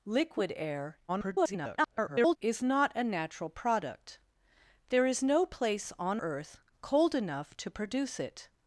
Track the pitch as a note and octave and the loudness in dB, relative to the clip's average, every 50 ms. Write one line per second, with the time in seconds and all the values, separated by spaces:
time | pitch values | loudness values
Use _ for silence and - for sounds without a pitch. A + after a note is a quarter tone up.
0 | _ G3+ G#3+ C4+ D#4+ D#4 - A#3 G3 E3+ - - D#3 D#3 C#3+ C#3+ C#3+ D3+ D#3 _ | _ 0 0 0 0 0 0 -2 -2 -2 -2 -4 -4 -4 -4 -4 -6 -8 -10 _
1 | _ - F3+ G3 G3+ F#3+ F#3+ F#3+ - - G3 F3 D3 - - - - _ _ - | _ -4 -4 -2 -2 -2 2 2 2 2 0 -4 -6 -4 0 0 -2 _ _ -4
2 | G#3+ - - A#3 A#3+ E4+ E4 _ - A3 A3+ - B3+ B3+ C4+ C#4 C#4+ - - A3+ | -4 0 2 4 4 4 4 _ 0 -2 -2 0 0 0 2 2 2 2 0 -2
3 | B3 A#3 G3+ E3 D#3+ D#3+ - - E3+ D#3 - - - A#3+ A#3 G#3+ E3 B2+ G2+ _ | -2 0 0 -2 -2 -4 -6 -8 -8 -8 -8 -4 0 0 0 0 -2 -6 -10 _
4 | _ - - - _ _ _ _ _ _ _ _ _ _ _ _ _ _ B3+ B3+ | _ -20 -20 -20 _ _ _ _ _ _ _ _ _ _ _ _ _ _ 2 4
5 | B3+ C4 B3+ - C4+ C4+ C#4+ E4 F#4 - - - B3+ A3 G#3 G#3 - - - - | 4 4 2 2 2 4 4 4 4 2 0 -2 0 0 0 -2 -4 -10 -8 -4
6 | F3 F#3 G3+ A3+ - E3 D3 C#3+ D3+ - - - _ _ _ _ - - C4+ D4 | -2 -2 -2 -2 -2 -4 -4 -4 -8 -10 -16 -20 _ _ _ _ -4 2 4 4
7 | E4 E4 D4+ C4+ G#3+ F3 C#3+ C#3 D3 - - - - F#3+ - - G#3 G3 A#3+ C4 | 6 6 4 0 0 -2 -4 -6 -8 -10 -12 -10 -10 -10 -6 -6 -6 -2 -2 -2
8 | C#4 B3+ - - C#3 - _ - - - _ _ _ | -2 -2 -4 -6 -6 -6 _ -14 -20 -20 _ _ _